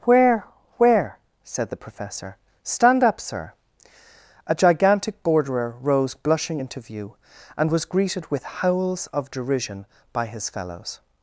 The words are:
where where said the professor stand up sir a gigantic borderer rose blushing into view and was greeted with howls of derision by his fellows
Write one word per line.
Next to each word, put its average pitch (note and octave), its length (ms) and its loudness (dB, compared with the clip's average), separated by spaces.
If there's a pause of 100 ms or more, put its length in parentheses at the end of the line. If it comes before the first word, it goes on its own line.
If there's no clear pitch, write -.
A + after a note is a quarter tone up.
where B3 400 4 (320)
where G#3+ 420 2 (240)
said - 260 -6
the G#2 80 -8
professor G2+ 600 -12 (260)
stand B3+ 400 4
up A3 180 2
sir E2+ 320 -8 (920)
a E3 80 0
gigantic F#3+ 680 2
borderer C3 580 0
rose C3+ 360 0
blushing D#3 440 -2
into C3 220 -8
view G#2+ 380 -10 (400)
and D#3 120 0
was D#3+ 160 0
greeted F#3 460 -4
with C#3 140 -2
howls F#3 680 -2
of C3+ 160 -4
derision B2 580 -4 (260)
by A#2 140 -2
his A2 220 -10
fellows F2+ 520 -10 (220)